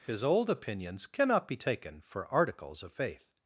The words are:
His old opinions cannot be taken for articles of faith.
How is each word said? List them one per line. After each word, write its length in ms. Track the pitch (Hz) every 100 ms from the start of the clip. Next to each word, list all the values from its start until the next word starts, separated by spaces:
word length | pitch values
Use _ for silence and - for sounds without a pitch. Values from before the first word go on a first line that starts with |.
His 180 | - 107
old 260 | 131 196 226
opinions 560 | 190 - 98 90 92
cannot 420 | - - 269 214 -
be 100 |
taken 460 | 131 - 117 - 76
for 260 | _ 101 85
articles 560 | 143 156 - 71 76
of 100 | 90
faith. 360 | - 127 - _ _